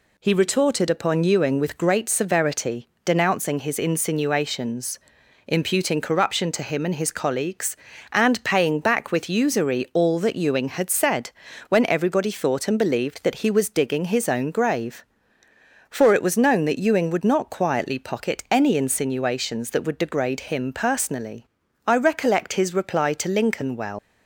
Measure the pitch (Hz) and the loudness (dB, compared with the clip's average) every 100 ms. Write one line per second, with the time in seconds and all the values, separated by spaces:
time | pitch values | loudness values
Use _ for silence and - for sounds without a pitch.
0 | _ _ 202 190 190 262 285 247 170 160 | _ _ 0 2 2 2 2 2 0 0
1 | 165 160 170 196 139 139 147 - 175 202 | 0 2 2 2 2 0 -2 0 0 0
2 | 226 - 196 175 156 143 127 120 - _ | 0 -4 0 2 0 -2 -6 -8 -12 _
3 | - 170 175 - - 143 139 143 165 160 | 0 2 2 0 -4 -4 -4 -4 -2 -2
4 | - 156 147 147 151 - 120 120 - - | -2 -2 0 0 -2 -4 -6 -6 -8 -12
5 | _ _ _ _ - 165 156 185 185 156 | _ _ _ _ -4 -2 0 -2 0 -2
6 | - 160 165 - 175 - 131 151 160 156 | 0 0 0 0 -4 -4 -6 -4 -4 -2
7 | 156 - 147 127 156 190 - - - - | -4 -2 -2 -2 -4 -6 -10 -10 -20 -20
8 | - 202 240 247 - 196 165 151 214 233 | -4 2 2 2 0 2 2 2 0 0
9 | - 170 - 196 285 240 143 127 - 175 | -2 -4 0 0 0 0 0 -2 -2 0
10 | 170 165 214 - 156 131 135 - 185 - | 2 2 -2 0 0 0 -2 -4 -4 0
11 | 294 156 - _ - - - 208 - 165 | 0 0 -6 _ -20 -20 0 2 2 2
12 | 180 190 202 - 143 135 - 214 202 123 | 2 0 -2 -2 -2 0 0 0 2 0
13 | 131 - - - 220 208 208 - 135 147 | -2 -2 -4 0 2 2 0 0 0 0
14 | 175 226 220 123 135 190 233 139 117 - | 0 0 0 -2 -2 -2 0 0 -4 -10
15 | _ _ _ _ _ _ _ _ _ - | _ _ _ _ _ _ _ _ _ 4
16 | 262 196 180 202 269 220 151 - 202 202 | 6 6 2 2 4 4 2 0 2 2
17 | 165 175 208 285 - - 175 127 - 131 | 2 0 2 2 -2 -2 0 0 -2 -6
18 | - 127 - - - 247 294 160 135 - | -6 -6 -4 -6 0 2 4 4 0 0
19 | 135 131 127 123 - 113 120 - 160 147 | -2 0 -2 -2 -4 -6 -2 -2 -2 -4
20 | 165 151 127 135 - 147 127 - 233 262 | -2 0 -2 -4 -4 -4 -4 -2 -2 0
21 | - 131 110 110 _ _ _ _ - 240 | -4 -6 -8 -12 _ _ _ _ 0 2
22 | 294 302 254 214 - - 185 180 190 170 | 2 2 2 2 0 -2 0 -2 -2 0
23 | 147 151 180 196 220 - 135 117 104 104 | 0 -2 -2 0 0 0 -6 -4 -6 -8
24 | _ _ | _ _